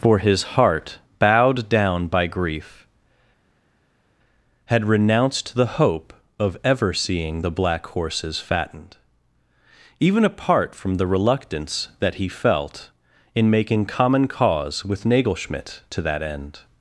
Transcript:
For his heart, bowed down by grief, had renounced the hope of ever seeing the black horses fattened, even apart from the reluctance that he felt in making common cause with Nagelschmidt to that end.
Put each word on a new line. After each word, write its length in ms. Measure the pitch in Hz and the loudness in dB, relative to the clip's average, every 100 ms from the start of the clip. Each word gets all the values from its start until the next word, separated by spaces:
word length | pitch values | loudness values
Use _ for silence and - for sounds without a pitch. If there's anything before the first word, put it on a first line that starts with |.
For 160 | 117 104 | 6 4
his 400 | 104 95 - - | 4 2 2 2
heart, 400 | 117 78 - - _ _ | 4 2 -8 -20 _ _
bowed 500 | 104 113 127 127 107 | 4 6 4 0 0
down 380 | 110 101 87 87 | 2 2 0 0
by 180 | 92 | -2
grief, 640 | 87 90 87 78 - - _ _ _ _ _ _ _ _ _ _ _ _ _ _ _ _ _ _ _ | -2 -4 -6 -6 -12 -20 _ _ _ _ _ _ _ _ _ _ _ _ _ _ _ _ _ _ _
had 180 | 117 107 | 0 2
renounced 760 | 107 107 110 131 - - 120 | 2 4 2 2 -2 -6 -2
the 240 | 120 - | -2 2
hope 320 | 143 80 - - _ - | 0 0 -10 -20 _ -4
of 200 | 101 87 | -4 -2
ever 300 | 131 135 101 | -2 0 0
seeing 480 | 87 - 90 80 80 | -2 -4 -2 -2 -4
the 140 | 85 | -4
black 340 | 82 90 80 - | -2 -2 -2 -6
horses 540 | 90 80 - 80 78 | -6 -6 -6 -8 -10
fattened, 560 | - 90 78 78 85 - _ _ _ _ _ _ _ _ - _ | -4 -4 -4 -12 -20 -20 _ _ _ _ _ _ _ _ -20 _
even 240 | 175 214 | 0 2
apart 500 | 214 - - 156 85 | 0 -2 0 0 0
from 220 | - 98 92 | -6 -4 -2
the 100 | 92 | 0
reluctance 840 | 92 107 135 - 78 76 - - _ | 2 2 0 -4 -8 -6 -8 -10 _
that 160 | 95 87 | -4 -2
he 120 | 92 | -8
felt 600 | - 123 82 71 - - _ _ _ _ | -2 0 0 -4 -12 -20 _ _ _ _
in 160 | 117 110 | 0 2
making 380 | 110 107 107 101 | 2 0 -2 -2
common 400 | - 127 135 135 | 0 2 2 0
cause 580 | - 117 78 73 - | 0 0 0 -4 -8
with 200 | 98 101 | -6 -4
Nagelschmidt 760 | 117 123 117 85 - 73 - - _ | 0 2 0 -4 -6 -10 -10 -20 _
to 120 | - | -6
that 180 | 80 73 | -4 -4
end. 420 | 78 73 71 - _ _ | -6 -8 -12 -18 _ _